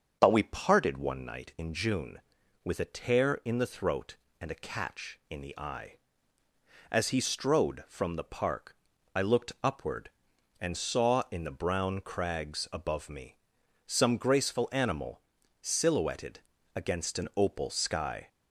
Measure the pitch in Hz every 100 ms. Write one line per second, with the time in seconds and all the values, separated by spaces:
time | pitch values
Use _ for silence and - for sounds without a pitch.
0 | _ _ 101 110 - - - 202 - 67
1 | 69 65 62 62 - - 82 80 110 95
2 | 62 50 _ _ _ _ 92 87 - -
3 | - 123 135 143 117 120 123 - 92 69
4 | - - _ _ 80 - - - 80 -
5 | - - _ 73 69 - 73 65 53 -
6 | _ _ _ _ _ _ _ - - 113
7 | - 131 - - 131 151 80 65 - -
8 | 87 82 - - 95 65 - _ _ _
9 | _ 95 98 120 - - 131 - - 58
10 | - _ _ _ _ _ 90 - - 127
11 | 117 127 - 90 78 67 85 95 95 98
12 | - - 87 82 76 76 - 80 80 76
13 | - 71 64 _ _ _ _ _ - -
14 | 123 117 123 139 - - 120 135 120 78
15 | 60 58 _ _ _ _ - - 160 139
16 | 76 65 64 - _ _ _ 95 - 87
17 | - - 87 - 98 - 67 - - 80
18 | 73 55 - _ _